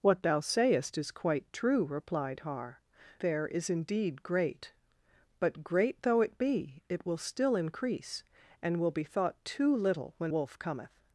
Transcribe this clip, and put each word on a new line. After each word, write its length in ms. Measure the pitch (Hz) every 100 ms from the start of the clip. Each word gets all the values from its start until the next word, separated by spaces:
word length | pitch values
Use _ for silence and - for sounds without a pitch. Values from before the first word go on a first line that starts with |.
"What 220 | 202 190
thou 160 | 170 151
sayest 580 | - 226 254 147 - -
is 140 | 147
quite 420 | - 175 147 -
true," 320 | - 240 269
replied 540 | 156 147 - 165 135 131
Har, 420 | 156 135 120 - _ _ - -
"there 280 | 180 151 156
is 220 | 175 165
indeed 520 | 170 160 208 196 135
great, 520 | - 180 165 - - _ _ _ _ _ _ _
but 240 | 170 -
great 400 | 151 175 233 -
though 180 | 247 233
it 160 | 214 -
be, 460 | 262 240 143 135 _
it 200 | 175 180
will 100 | 165
still 400 | - - 269 214
increase, 680 | 160 - 254 190 - - _ _ - -
and 180 | 170 170
will 140 | 170
be 120 | 156
thought 380 | 151 202 180 -
too 320 | - - 285
little 380 | 269 196 170 127 _
when 140 | 165
wolf 240 | 160 139 -
cometh. 440 | 175 135 113 _ _